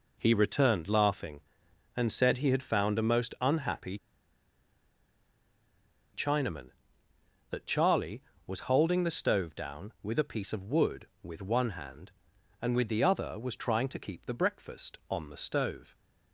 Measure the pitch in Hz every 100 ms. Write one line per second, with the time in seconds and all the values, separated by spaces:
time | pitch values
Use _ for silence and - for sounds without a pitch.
0 | _ _ 113 107 104 - 135 98 82 107
1 | 104 92 80 71 _ _ _ _ _ -
2 | 120 - 127 123 139 127 - 104 104 107
3 | 113 117 120 - 127 156 131 - 92 101
4 | _ _ _ _ _ _ _ _ _ _
5 | _ _ _ _ _ _ _ _ _ _
6 | _ - 147 147 120 76 64 _ _ _
7 | _ _ _ _ _ - - 143 175 156
8 | 82 113 _ _ - 95 - 131 160 180
9 | 170 - 127 104 85 - 73 71 101 _
10 | 107 127 113 113 98 104 98 151 113 67
11 | - _ 85 82 95 120 123 87 69 67
12 | 92 _ _ _ _ _ 120 120 113 110
13 | 151 190 76 90 123 - - 113 135 -
14 | - 90 - 120 190 - - 67 - -
15 | _ 92 73 73 - 147 120 71 - _
16 | _ _ _